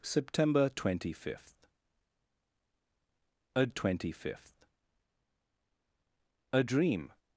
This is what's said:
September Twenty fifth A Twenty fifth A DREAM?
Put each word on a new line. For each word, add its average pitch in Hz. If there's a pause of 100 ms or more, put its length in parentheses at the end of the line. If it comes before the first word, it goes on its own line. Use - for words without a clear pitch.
September 147
Twenty 92
fifth - (1900)
A 127
Twenty 92
fifth - (1900)
A 131
DREAM? 120 (240)